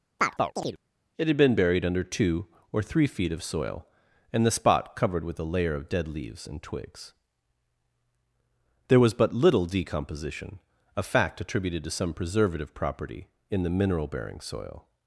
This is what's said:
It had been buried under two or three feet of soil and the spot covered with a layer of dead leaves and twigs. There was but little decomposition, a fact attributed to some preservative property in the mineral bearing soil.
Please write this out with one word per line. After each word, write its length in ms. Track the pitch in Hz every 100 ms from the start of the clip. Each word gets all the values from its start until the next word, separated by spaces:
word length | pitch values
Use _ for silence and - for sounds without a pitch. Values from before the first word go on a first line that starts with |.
| _ _ - - 92 - 139 95 _ _ _ -
It 100 | 160
had 100 | 147
been 180 | 139 104
buried 300 | 90 90 87
under 180 | 90
two 420 | 90 - 95 82 - _ _
or 100 | 113
three 260 | 101 165 143
feet 240 | - 85
of 120 | 80
soil 440 | - 82 60 50 - _ _ _ _
and 120 | 117 113
the 60 |
spot 440 | - 117 78 - -
covered 260 | 113 87
with 160 | 82 82
a 40 |
layer 300 | 80 90 85
of 140 | 73 69
dead 220 | 90 80
leaves 360 | 76 58 - -
and 160 | 73
twigs. 500 | - 65 - - - _ _ _ _ _ _ _ _ _ _ _ _ _ _ _ _ _ -
There 120 | 127
was 140 | 120
but 220 | 110 110
little 320 | 113 175 120 85
decomposition, 920 | 95 82 80 73 76 76 - - 95 _ _ _ -
a 60 |
fact 380 | - 127 85 -
attributed 440 | - 107 92 85
to 60 | 76
some 240 | - 90
preservative 580 | 80 87 107 104 80 73
property 560 | - 73 - 69 58 - _ _
in 120 | 98
the 80 | 87
mineral 360 | 90 98 85 73
bearing 340 | 69 52 50
soil. 460 | - 55 50 73 _ _